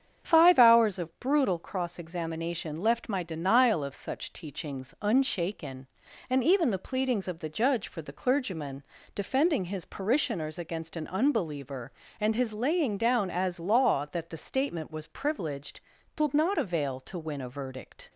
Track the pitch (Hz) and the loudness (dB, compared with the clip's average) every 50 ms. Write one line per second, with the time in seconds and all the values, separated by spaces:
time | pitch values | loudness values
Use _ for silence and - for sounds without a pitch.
0 | _ _ _ _ _ - - 320 330 359 339 269 240 233 233 233 226 208 180 - | _ _ _ _ _ 4 6 8 8 8 8 8 8 8 8 6 6 2 0 -4
1 | 170 165 _ _ - 254 285 302 269 214 180 165 - - - 185 175 175 - - | -6 -6 _ _ -2 0 2 2 2 2 0 -2 -4 -6 -4 -4 -4 -4 -6 -10
2 | 160 160 170 175 165 165 165 160 165 170 170 - - 160 147 160 185 220 233 - | -12 -6 -4 -4 -2 -2 -2 -2 -2 -4 -4 -4 -4 -6 -6 0 0 0 0 0
3 | - - 208 185 175 - 160 160 170 185 214 247 262 240 202 160 143 139 - - | -2 -4 -4 -4 -2 -4 -4 -2 2 4 4 6 6 4 2 0 -2 -4 -6 -8
4 | - - 131 - - - _ - - 151 - - - 151 139 131 131 - - _ | -6 -6 -6 -6 -8 -12 _ -10 -10 -10 -8 -6 -6 -6 -6 -6 -8 -10 -12 _
5 | - 202 226 269 262 - - - 170 185 208 - - 139 131 131 135 _ _ _ | 0 2 4 4 4 2 0 0 -2 -2 -2 -6 -8 -8 -8 -8 -12 _ _ _
6 | _ - - - - _ 254 262 226 311 370 403 349 247 202 185 - - 262 262 | _ -20 -20 -20 -4 _ 0 2 4 4 4 4 4 2 0 -2 -4 -4 -2 0
7 | 262 254 247 202 185 190 165 165 - 151 160 - 226 277 269 214 - - - 170 | 0 2 0 0 0 -4 -6 -4 -6 -6 -2 0 2 2 2 0 -2 -6 -8 -8
8 | 151 - - - - 247 262 285 247 - 180 160 151 139 135 139 - _ - - | -8 -8 -12 -2 0 2 2 2 0 -2 -6 -4 -4 -6 -6 -8 -10 _ -20 -20
9 | - - _ - 190 - - 262 311 359 339 208 180 170 202 185 - _ - - | -20 -8 _ -6 -4 0 2 2 4 4 2 0 0 -2 -4 -6 -6 _ -8 -4
10 | 190 196 254 302 - - 220 170 156 156 156 - 170 - 165 160 160 - - 165 | 0 2 2 2 2 -2 -2 -2 -2 -4 -4 -6 -6 -4 -4 -6 -6 -6 -6 -6
11 | 156 - - 196 240 294 262 220 170 156 147 143 135 - 139 127 120 113 _ - | -6 -4 0 2 2 2 2 2 0 0 -4 -6 -6 -6 -6 -8 -8 -10 _ -20
12 | - - - - 208 220 214 220 254 214 214 208 233 285 349 359 311 226 208 190 | -20 -20 -6 -2 -2 0 2 0 0 -2 -2 -2 -2 0 0 0 0 0 0 0
13 | 226 233 254 233 196 185 - 180 190 185 175 - 165 190 214 254 269 220 156 139 | 0 2 2 2 0 0 -2 -2 -2 -2 -2 -4 -2 2 2 4 4 4 2 2
14 | 147 - - 170 165 _ - 151 - - - 262 285 277 - 165 156 - 156 156 | -2 -2 -4 -6 -4 _ -12 -12 -12 -4 -2 -2 -2 -2 -4 -6 -6 -4 -6 -8
15 | 151 - _ - - 294 311 285 180 156 143 143 143 - - - _ _ _ _ | -8 -8 _ -4 -2 -2 -2 0 -2 -4 -4 -4 -8 -12 -14 -16 _ _ _ _
16 | _ _ _ - 302 294 - 294 311 359 403 359 233 175 175 160 143 139 127 135 | _ _ _ 0 0 2 2 2 2 2 0 0 -2 0 0 0 0 0 -2 -6
17 | _ - - 170 156 160 147 139 131 123 131 143 135 131 123 131 95 _ - - | _ -8 -8 -6 -4 -4 -4 -4 -4 -6 -4 -6 -6 -6 -6 -8 -10 _ -16 -18
18 | - - _ | -18 -18 _